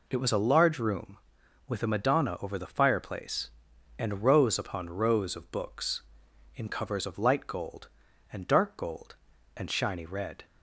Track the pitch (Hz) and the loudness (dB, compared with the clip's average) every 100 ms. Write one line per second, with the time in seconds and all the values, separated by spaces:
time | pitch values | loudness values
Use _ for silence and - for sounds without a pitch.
0 | _ 127 131 107 110 147 170 147 113 98 | _ -2 2 2 4 6 6 4 -2 -2
1 | - 101 _ _ _ _ - 113 113 107 | -6 -18 _ _ _ _ -8 -2 0 0
2 | 131 151 127 90 98 98 87 - 139 98 | 2 2 2 -2 -6 -6 -4 2 4 4
3 | - - - - - - _ - - - | -2 -10 -6 -8 -8 -16 _ -20 -20 -6
4 | 113 98 113 151 123 101 - 95 85 87 | -4 0 4 6 6 2 -4 -8 -6 -2
5 | 113 110 92 85 78 101 87 - - - | 2 2 0 -6 -6 -6 -6 -8 -6 -6
6 | - - _ _ - - 110 - 104 101 | -10 -20 _ _ -18 -10 -8 -6 -2 -2
7 | 95 87 113 147 - 92 82 - - _ | -4 0 2 2 -2 -6 -6 -10 -18 _
8 | _ _ _ 104 92 147 202 - 85 80 | _ _ _ -10 4 4 4 -4 -6 -6
9 | - - _ _ _ - 92 - 113 90 | -14 -20 _ _ _ -10 -6 -2 -2 -4
10 | 82 98 92 78 - _ | -6 -6 -6 -8 -20 _